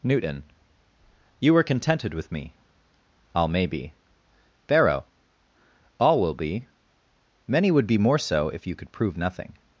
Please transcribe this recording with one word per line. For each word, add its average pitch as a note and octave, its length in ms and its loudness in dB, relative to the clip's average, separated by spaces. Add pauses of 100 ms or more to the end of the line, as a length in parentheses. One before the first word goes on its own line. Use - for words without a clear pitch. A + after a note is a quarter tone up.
Newton. F2+ 400 -2 (960)
You D3 140 4
were E3 100 4
contented C3+ 500 -2
with D#2+ 180 -8
me; D2 220 -8 (800)
all E2+ 140 2
may F2+ 180 0
be. C#2 280 -8 (720)
Barrow. G#2+ 380 2 (960)
All C#3 200 4
will E2+ 140 0
be: E2 340 -6 (800)
many F3 240 2
would C#3 160 4
be A2+ 100 2
more A#2 200 2
so D2+ 320 -2
if - 160 -10
you F2 100 -6
could - 160 -16
prove G2 260 -4
nothing. - 400 -6 (240)